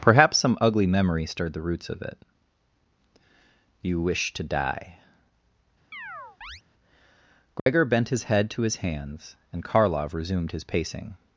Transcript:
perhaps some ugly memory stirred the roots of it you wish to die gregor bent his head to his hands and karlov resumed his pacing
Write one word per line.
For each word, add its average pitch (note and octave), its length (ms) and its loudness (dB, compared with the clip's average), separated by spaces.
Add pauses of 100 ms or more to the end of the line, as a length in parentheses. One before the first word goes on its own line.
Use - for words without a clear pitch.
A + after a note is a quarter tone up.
perhaps C3+ 380 8
some B2+ 220 2
ugly G#2+ 240 4
memory F2+ 400 2
stirred E2 260 -6
the D#2+ 80 -8
roots E2+ 300 -6
of - 120 -8
it - 220 -12 (1600)
you F2 180 0
wish E2+ 320 0
to - 100 -8
die C#2+ 580 -4 (2500)
gregor D3+ 320 2
bent A#2 240 0
his B2 140 -4
head G#2+ 260 0
to A#2 140 -4
his A2 140 -2
hands D2+ 580 -8 (160)
and E2+ 120 -8
karlov D#2+ 500 2
resumed E2+ 360 -2
his D#2+ 140 -8
pacing F#2 520 -6 (200)